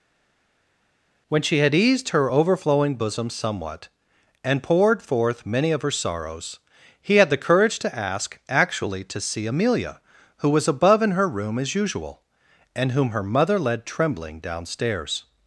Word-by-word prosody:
When 155 0 +2
she 150 +1 +1
had 145 0 +4
eased 250 +9 +3
her 145 -5 +2
overflowing 145 -3 +2
bosom 115 +1 -4
somewhat, 105 -9 -7 0.5
and 130 0 0
poured 200 - +3
forth 120 - -2
many 130 +9 0
of 155 - -1
her 145 - -1
sorrows, 80 - -5 0.4
he 200 +1 +3
had 200 -6 +7
the 140 - +3
courage 190 - +3
to - - -5
ask 100 -3 -5
actually 95 -1 0
to 105 - -9
see 110 +1 -4
Amelia, 200 - -1 0.4
who 145 - 0
was 150 +1 +2
above 185 +9 +5
in 215 -4 +2
her 195 +1 +2
room 105 - -5
as 135 +4 -3
usual, 200 -1 -4 0.5
and 125 +1 -1
whom 135 -2 0
her 110 -2 -3
mother 155 - +2
led 120 - -3
trembling 80 - -4
downstairs. 90 +6 -5
135 Hz, 155 wpm, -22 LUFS, 110-170 Hz, 0.5 s, had